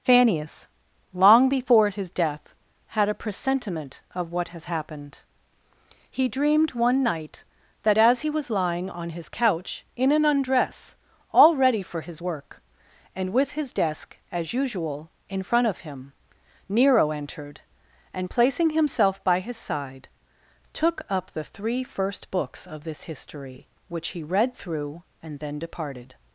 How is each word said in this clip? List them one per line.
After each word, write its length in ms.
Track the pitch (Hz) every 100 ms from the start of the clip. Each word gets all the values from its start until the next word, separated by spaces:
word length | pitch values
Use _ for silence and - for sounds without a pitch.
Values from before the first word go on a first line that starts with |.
Fannius, 600 | - 247 240 160 151 - - _ _ _ _
long 340 | 180 190 233 262
before 420 | 269 - 226 208
his 200 | 202 185
death, 460 | - 160 151 _ _ _ _ _
had 200 | 220 208
a 80 |
presentiment 840 | 208 220 196 262 269 214 165 139 - _
of 160 | 185 170
what 160 | 175 170
has 180 | 175
happened: 540 | 160 165 - 147 147 - _ _ _ _ _ _ _ - _
he 180 | - 254
dreamed 460 | 262 294 302 320
one 300 | 233 233 262
night 420 | 254 165 156 - _ _ _ _
that 160 | 220 208
as 220 | 226 247
he 120 | 302
was 180 | 302 -
lying 400 | 208 180 175 185
on 220 | 175 170
his 180 | 165 160
couch, 560 | - 233 170 - - _ -
in 160 | 262
an 120 | 302
undress, 720 | 302 285 254 262 185 - - - _ _ _
all 240 | 233 311 285
ready 260 | 262 220
for 200 | 185 170
his 200 | 156 156
work, 420 | 175 151 _ - _ _ _ _ _
and 180 | - 185
with 200 | 220 277
his 200 | - 277
desk, 460 | - 165 151 - - _
as 220 | 175 160
usual, 580 | 247 277 202 160 143 160 _ _
in 120 | 190
front 240 | 185 233 240
of 120 | -
him, 340 | 160 135 139 _ _ _ _ _ -
Nero 420 | 208 277 240 151
entered, 520 | 151 143 - 147 147 _ _ _ _ _
and 160 | 185 185
placing 420 | - 247 262 330
himself 540 | 311 302 - 196 190
by 160 | - 180
his 160 | 196 240
side, 540 | - 151 135 135 - _ _ _ _ _ _
took 300 | - 330 330 -
up 220 | 190 -
the 140 | 165
three 380 | 151 - 214 247
first 480 | 254 - 196 190 -
books 360 | 185 131 - 180
of 180 | 156
this 200 | 160 151
history, 600 | - 151 - 147 135 127 - _ _
which 200 | 170 -
he 140 | 175
read 320 | 151 190 247
through 500 | - 185 156 147 165 _ _
and 180 | 165 147
then 180 | 147 147
departed. 580 | 165 - 151 127 127 - _